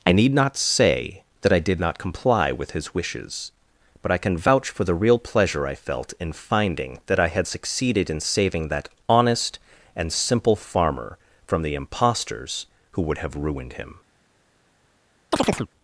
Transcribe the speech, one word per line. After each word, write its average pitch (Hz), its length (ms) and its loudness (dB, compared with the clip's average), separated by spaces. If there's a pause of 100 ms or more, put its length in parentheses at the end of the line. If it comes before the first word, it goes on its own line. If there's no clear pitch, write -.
I 90 100 4
need 117 200 6
not 139 240 2
say 78 640 0 (220)
that 95 100 4
I 87 80 4
did 85 180 0
not 85 220 -2
comply 92 540 0
with 71 180 -6
his - 240 -8
wishes, - 560 -8 (500)
but 90 120 -2
I 90 60 2
can 90 200 0
vouch 135 320 2
for - 140 -4
the 87 100 2
real 113 240 4
pleasure 80 480 0
I 69 80 -6
felt 64 460 -8
in 80 120 -4
finding 78 760 -4
that 95 100 2
I 87 80 4
had 87 220 -2
succeeded 101 640 -2
in 78 100 -4
saving 87 480 0
that 73 220 -6 (180)
honest 117 500 2 (380)
and 82 160 -4
simple 110 440 2
farmer 73 600 -2 (280)
from 85 160 0
the 76 140 -2
impostors - 920 -2 (260)
who 95 120 -2
would 76 160 -2
have 73 160 -8
ruined 71 380 -4
him. - 220 -14 (1900)